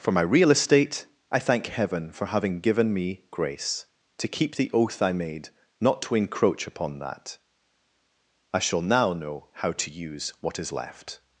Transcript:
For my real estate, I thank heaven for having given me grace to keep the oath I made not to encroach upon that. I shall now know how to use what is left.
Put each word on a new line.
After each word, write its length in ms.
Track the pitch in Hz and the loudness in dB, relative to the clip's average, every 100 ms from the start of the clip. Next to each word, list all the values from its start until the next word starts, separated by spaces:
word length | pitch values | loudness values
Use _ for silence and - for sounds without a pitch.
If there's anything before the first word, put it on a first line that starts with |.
For 100 | - | 2
my 100 | 92 | 2
real 280 | 85 143 170 | 4 6 6
estate, 560 | 143 - 143 143 - - _ _ | 4 6 6 6 -4 -14 _ _
I 60 | 131 | 0
thank 300 | - 120 - | 2 0 0
heaven 440 | - 98 90 82 | -2 0 0 -4
for 140 | - | -6
having 340 | 98 104 101 87 | -2 0 0 0
given 320 | 110 110 113 | 2 4 2
me 340 | 98 90 92 _ | 2 -2 -6 _
grace 560 | - 76 69 - - - _ _ - | -4 -4 -4 -8 -8 -12 _ _ -8
to 100 | - | -6
keep 280 | - 156 | -2 -4
the 160 | - 131 | -2 0
oath 260 | 113 113 - | 0 0 0
I 120 | 95 | 0
made 380 | 90 82 78 - _ _ _ | 0 -4 -8 -14 _ _ _
not 220 | 120 - | 0 0
to 140 | - | 0
encroach 500 | 113 101 - 104 - | 0 0 2 2 2
upon 320 | - - 80 71 | -8 -6 -6 -6
that. 400 | 71 - - - _ _ _ _ _ _ _ _ _ _ _ | -10 -10 -16 -20 _ _ _ _ _ _ _ _ _ _ _
I 60 | 95 | -4
shall 240 | - 90 | 0 -2
now 320 | 87 123 107 | 2 2 2
know 360 | 85 76 73 _ | -2 -6 -10 _
how 200 | - 90 | -4 -4
to 180 | 82 - | -4 -8
use 420 | 78 82 73 - - | -8 -10 -8 -12 -8
what 160 | 82 - | -8 -6
is 140 | 80 | -8
left. 500 | 67 62 - - - _ _ | -8 -10 -14 -18 -18 _ _